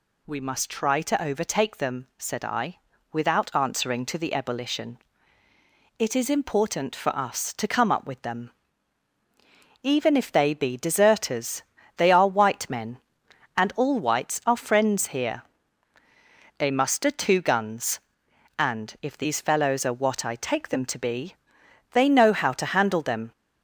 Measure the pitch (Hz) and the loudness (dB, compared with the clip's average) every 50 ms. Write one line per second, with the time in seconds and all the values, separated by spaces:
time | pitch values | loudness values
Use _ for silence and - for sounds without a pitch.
0 | _ _ _ _ _ - 151 139 131 135 131 - - - - - - 143 139 151 | _ _ _ _ _ -10 -8 -6 -6 -6 -6 -6 -6 -8 -6 -2 0 2 2 2
1 | 165 - 175 - 170 147 139 139 170 - - 208 220 214 - - 143 127 123 127 | 0 -2 -2 -2 -2 -4 -4 -6 -6 -2 0 0 0 0 -2 -4 -4 -4 -4 -6
2 | 131 _ _ _ - - - 120 113 110 107 113 123 165 185 _ _ _ _ _ | -12 _ _ _ -10 -8 -8 -6 -6 -6 -4 -4 -6 -6 -10 _ _ _ _ _
3 | _ _ - 156 151 165 160 196 - - - 147 135 123 - - - 127 123 120 | _ _ -4 -2 0 2 0 0 -2 0 -2 -2 -2 0 -2 -4 -4 -2 -2 -4
4 | 127 - - 165 165 - - 135 - - 120 120 123 - - - 117 117 120 _ | -4 -6 -6 -6 -4 -4 -4 -4 -4 -4 -6 -6 -6 -8 -8 -8 -8 -12 -14 _
5 | _ _ _ _ _ _ _ _ _ _ _ _ _ _ _ _ _ _ _ _ | _ _ _ _ _ _ _ _ _ _ _ _ _ _ _ _ _ _ _ _
6 | 226 220 - 262 240 - 294 285 269 - - 202 220 214 - 160 139 127 - - | -4 0 0 -2 0 2 0 0 0 0 0 0 0 0 -2 -6 -6 -6 -8 -4
7 | - 147 - - 131 117 - - - - - - - 202 - 247 240 202 139 - | -4 -2 -2 -2 -6 -6 -6 -6 -8 -6 -6 -6 -6 -2 0 0 2 2 2 0
8 | - 143 131 _ - 120 117 117 120 123 _ _ _ _ _ _ _ _ _ _ | -2 -8 -12 _ -8 -8 -8 -8 -10 -14 _ _ _ _ _ _ _ _ _ _
9 | _ _ _ _ _ _ _ _ _ _ _ _ _ _ _ _ - 262 285 302 | _ _ _ _ _ _ _ _ _ _ _ _ _ _ _ _ 0 2 2 4
10 | - 320 294 269 - - - 160 147 147 151 - 143 127 123 123 - 165 - - | 4 4 4 4 0 2 2 2 2 2 2 0 -2 -4 -2 -4 -4 -2 4 6
11 | 202 214 220 - - - 131 117 117 - - - - _ _ _ - - _ - | 6 6 6 4 0 -6 -6 -6 -6 -8 -10 -10 -12 _ _ _ -20 -20 _ 2
12 | 175 180 180 175 196 202 185 202 202 202 - - - - 135 117 110 113 123 - | 4 6 8 8 6 6 4 4 4 4 4 -2 -6 -6 -6 -6 -6 -8 -12 -14
13 | _ _ _ _ _ _ - _ _ _ _ - 185 190 - - 254 269 285 233 | _ _ _ _ _ _ -20 _ _ _ _ 0 0 0 2 0 0 2 2 0
14 | 147 117 113 123 - - - - _ - 240 - - - 220 208 220 214 202 196 | 2 2 0 0 -2 -4 -10 -2 _ 0 0 0 0 2 4 4 4 4 0 0
15 | - - - 131 123 117 - - - _ _ _ _ _ _ _ _ _ _ _ | -4 -4 -4 -4 -4 -4 -4 -8 -14 _ _ _ _ _ _ _ _ _ _ _
16 | _ _ _ _ _ _ _ _ _ - _ _ 147 139 135 135 135 - - - | _ _ _ _ _ _ _ _ _ -20 _ _ -2 0 2 0 0 0 0 0
17 | - 285 294 - - - 190 185 170 - 131 117 110 107 110 117 - - - - | -2 -2 -2 -2 2 2 2 2 4 0 0 0 -2 -6 -10 -6 -6 -6 -6 -6
18 | _ _ _ _ _ _ _ _ _ _ _ - 151 131 113 110 107 110 - _ | _ _ _ _ _ _ _ _ _ _ _ -2 -2 0 -2 -4 -8 -10 -12 _
19 | - 143 - - 135 151 147 - - - 156 151 147 139 135 135 - 131 123 123 | -10 -10 -8 -4 -4 -4 -4 -2 0 0 2 2 2 2 0 0 -2 -4 -2 0
20 | 135 131 127 - - 117 117 - - - 294 320 - - - 131 127 - - 120 | -2 -2 -2 -2 -6 -6 -6 -6 -4 -4 -4 -4 -2 -4 -4 -4 -4 -6 -6 -4
21 | - 120 117 123 143 190 - _ _ _ _ _ _ _ _ _ _ _ - 247 | -4 -4 -4 -4 -8 -10 -14 _ _ _ _ _ _ _ _ _ _ _ 2 2
22 | 262 285 285 262 226 214 196 - - - - - 156 - - 185 202 202 185 165 | 4 6 6 6 6 6 6 2 0 -2 -2 -2 -6 0 2 2 2 2 2 0
23 | 147 139 120 110 113 117 _ _ _ _ _ _ | -2 -2 -4 -4 -6 -10 _ _ _ _ _ _